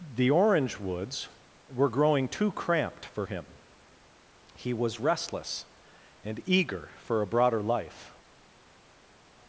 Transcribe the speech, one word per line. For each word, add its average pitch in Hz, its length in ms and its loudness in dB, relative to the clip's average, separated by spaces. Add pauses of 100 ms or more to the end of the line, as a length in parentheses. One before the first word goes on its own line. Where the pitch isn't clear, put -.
The 127 300 2
Orange 165 480 4
woods 98 480 -4 (420)
were 135 200 2
growing 135 380 2
too 208 280 -2
cramped - 520 -2
for - 200 -6
him. 92 240 -8 (1040)
He 123 200 -4
was 113 260 -2
restless 123 640 -2 (580)
and 107 220 -6
eager 120 540 0
for 113 220 0
a 104 60 0
broader 117 360 4
life. 104 500 -4 (1400)